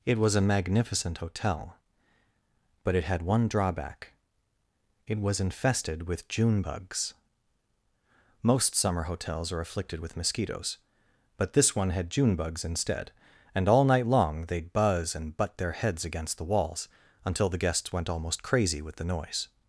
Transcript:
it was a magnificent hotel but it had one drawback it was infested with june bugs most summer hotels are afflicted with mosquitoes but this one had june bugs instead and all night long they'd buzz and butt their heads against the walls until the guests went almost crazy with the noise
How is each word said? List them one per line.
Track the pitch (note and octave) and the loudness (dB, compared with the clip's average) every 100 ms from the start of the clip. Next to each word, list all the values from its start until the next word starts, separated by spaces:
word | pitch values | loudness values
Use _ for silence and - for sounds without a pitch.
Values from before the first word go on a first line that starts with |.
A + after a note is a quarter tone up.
it | - A#2 | 0 4
was | A2 | 4
a | G2+ | 6
magnificent | G2 G2+ F#2 G#2 A#2 - F2 D#2+ | 4 4 4 2 2 -2 -4 -6
hotel | E2 - A2 E2 - - _ _ _ _ _ _ _ _ _ _ | -8 -2 -2 -2 -6 -18 _ _ _ _ _ _ _ _ _ _
but | - | 0
it | F2+ | 0
had | D#2+ F2 | 0 -2
one | E2 A2+ A2+ | 2 2 2
drawback | G#2+ F#2+ E2 C#2 - - _ _ _ _ _ _ _ _ _ - | 2 0 -2 -8 -12 -20 _ _ _ _ _ _ _ _ _ -6
it | G#2+ | -2
was | G2+ G2 | 0 0
infested | F#2+ - C3 B2 - D#2+ E2+ | -2 0 0 0 -4 -6 -4
with | E2+ - | -6 -4
june | - A2+ G#2+ | 2 4 4
bugs | E2+ - F2+ - - - _ _ _ _ _ _ _ _ _ _ _ _ | 0 -6 -8 -8 -8 -10 _ _ _ _ _ _ _ _ _ _ _ _
most | A2+ C3 - | 2 4 2
summer | - G2+ F2 | 2 0 0
hotels | E2 E2+ - D#2+ E2 | -4 -6 -6 -6 -4
are | E2+ | -4
afflicted | E2+ - - D#2+ | -4 -6 -6 -8
with | E2 - | -8 -6
mosquitoes | E2 - G2 - - - _ _ _ _ _ - | -4 -2 -4 -4 -8 -10 _ _ _ _ _ -4
but | G2 | 2
this | C#3+ C3+ | 4 4
one | - F#2 | 2 0
had | F#2 E2+ | 0 -2
june | - C3 | 2 2
bugs | F2 D#2+ E2 | 2 -2 -6
instead | E2 E2 - D#2+ - _ _ _ _ | -6 -4 -4 -4 -8 _ _ _ _
and | F#2+ F#2 | 0 6
all | B2 | 6
night | C#3 B2+ A#2 | 6 4 4
long | B2+ E2 D#2 E2+ | 2 2 -2 -4
they'd | F2 E2 | -4 -2
buzz | G#2+ G#2+ F2 E2 | 2 2 2 -2
and | - D#2 - | -6 -8 -4
butt | G#2 - | -4 -2
their | F2+ | -6
heads | - A2+ E2 | -2 -2 -2
against | E2 E2 D#2+ - | -6 -6 -6 -6
the | |
walls | D#2+ G#2 D#2+ E2 - _ _ _ | 0 0 0 -6 -12 _ _ _
until | F#2 F2+ G2 | -6 0 0
the | F2 | 2
guests | F2+ E2 - | 0 0 -4
went | F2+ E2 | -4 -2
almost | E2 E2 - | -4 -4 -6
crazy | - B2+ F#2+ D2+ | 0 2 2 -2
with | D#2 | -8
the | - | -8
noise | F2 F2 C#2+ - - _ | -4 -4 -4 -8 -8 _